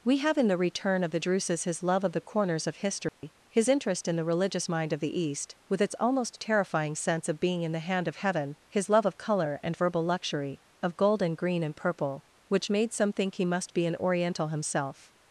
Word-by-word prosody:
We 255 +4 +5
have 310 +1 +2
in 255 - +6
The 185 -3 +3
Return 185 +1 +1
of 170 - -1
the 170 - 0
Druses 180 0 0
his 170 -2 -3
love 185 +2 +2
of 185 - +1
the 170 - -1
corners 170 -5 0
of 165 - -3
history, 160 -7 -4 0.2
his 230 0 +3
interest 255 -11 +2
in 175 - +1
the 165 - 0
religious 175 +2 0
mind 160 -2 -1
of 160 - -1
the 155 +2 -2
East, 145 -4 -3
with 195 0 0
its 205 - +1
almost 240 +1 +1
terrifying 180 -8 +1
sense 165 +1 -1
of 160 -2 -2
being 180 -1 +1
in 160 - -2
the 165 - -2
hand 180 +1 -1
of 165 - -4
heaven, 155 -7 -1
his 200 -3 -1
love 215 0 +6
of 185 - 0
colour 165 -10 0
and 165 - -2
verbal 175 -1 +1
luxury, 160 -6 -2 0.2
of 180 -1 -2
gold 205 0 +4
and 165 -2 +1
green 175 +1 -1
and 150 -1 -4
purple, 150 -7 -3 0.2
which 195 -1 +2
made 220 +2 +2
some 210 -2 +2
think 200 -2 -2
he 190 -4 +1
must 175 +1 -1
be 175 -2 +1
an 170 - -1
Oriental 175 -2 0
himself. 150 -2 -3
180 Hz, 230 wpm, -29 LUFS, 165-195 Hz, 0.2 s, in